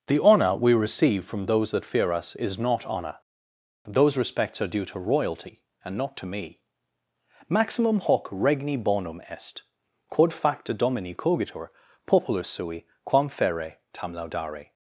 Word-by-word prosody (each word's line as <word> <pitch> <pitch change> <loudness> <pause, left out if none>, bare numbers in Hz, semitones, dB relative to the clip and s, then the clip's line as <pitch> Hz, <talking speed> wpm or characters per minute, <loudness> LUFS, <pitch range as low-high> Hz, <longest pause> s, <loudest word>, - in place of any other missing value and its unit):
The 145 +2 +3
honour 210 +4 +7
we 120 0 +5
receive 105 -3 +3
from 100 -3 -6
those 110 +1 +2
that - - -2
fear - - 0
us 85 0 -2
is 95 - -2
not 120 0 0
honour; - - -6 0.7
those 135 +6 +4
respects 125 - -1
are - - 0
due 105 -2 -3
to 95 +1 -9
royalty 90 - -2 0.2
and 95 +2 -7
not 135 +1 -4
to - - -7
me: 100 +2 -8 0.9
"Maximum 220 0 +2
hoc 185 - +1
regni 140 +8 0
bonum 100 -7 -2
est - - -5 0.5
Quod 165 +1 +4
facta 145 -5 -1
domini 105 -6 -2
cogitur - - -2 0.4
populus - - +2
sui 85 -1 -3 0.2
Quam 140 +1 +3
ferre, 80 - -2 0.2
tam 90 -1 -8
laudare." 80 -3 -8
110 Hz, 150 wpm, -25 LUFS, 90-140 Hz, 0.9 s, honour